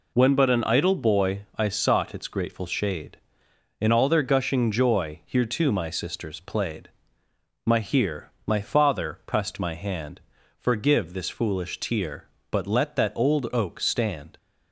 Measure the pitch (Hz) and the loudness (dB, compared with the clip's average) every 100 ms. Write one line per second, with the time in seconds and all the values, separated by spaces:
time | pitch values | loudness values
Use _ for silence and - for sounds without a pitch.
0 | _ 117 131 139 127 120 - 127 175 185 | _ 4 4 6 4 2 2 2 2 2
1 | 117 101 95 98 - - 107 - - 107 | 2 2 2 -2 -8 -4 -2 0 2 2
2 | 85 95 - 98 90 - 90 - 101 87 | 0 -8 -6 -4 -4 -6 -6 -2 -2 -4
3 | 73 - _ _ _ _ _ _ 110 117 | -8 -16 _ _ _ _ _ _ 2 4
4 | 139 160 131 135 - 131 117 104 127 104 | 4 2 2 0 2 0 2 2 2 2
5 | 80 78 _ 123 120 - 156 101 82 - | 0 -8 _ 0 0 0 0 0 -2 -6
6 | 87 - 82 - - 107 90 78 85 _ | -8 -8 -10 -12 -6 -4 -4 -6 -16 _
7 | _ _ _ _ _ _ - 117 104 139 | _ _ _ _ _ _ 0 0 2 0
8 | 95 76 - _ - 107 104 151 147 104 | 0 -4 -14 _ -4 -2 0 2 2 0
9 | 80 80 - 110 95 - 90 82 98 90 | -6 -8 -4 -4 -4 -4 -6 -4 -6 -6
10 | 76 87 _ _ _ _ - 113 123 139 | -8 -12 _ _ _ _ -2 0 2 2
11 | 85 92 - - 113 95 87 - - 117 | 0 -6 -8 -2 0 0 -4 -8 -4 -2
12 | 82 73 _ _ _ 101 92 110 147 - | -2 -6 _ _ _ -4 0 0 0 0
13 | 107 104 131 151 123 120 92 - - - | -2 0 0 0 0 -2 -2 -4 -4 -2
14 | 110 80 78 - _ _ _ | -2 -4 -12 -20 _ _ _